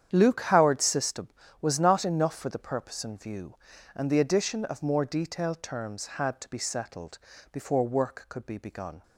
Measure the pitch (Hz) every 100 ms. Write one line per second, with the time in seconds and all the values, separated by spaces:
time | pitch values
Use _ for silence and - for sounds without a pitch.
0 | _ 185 226 - - 175 156 135 - 143
1 | - - 92 _ - _ 156 139 175 190
2 | 190 165 156 - 135 117 - 127 - -
3 | 113 104 110 104 90 - - - - -
4 | 139 147 143 190 - 220 214 - 147 147
5 | 139 156 165 - 170 165 - 127 110 104
6 | - - 139 123 - 120 - 120 110 -
7 | 82 - - - - 139 - 139 120 131
8 | 131 - - 127 113 107 104 - 92 82
9 | _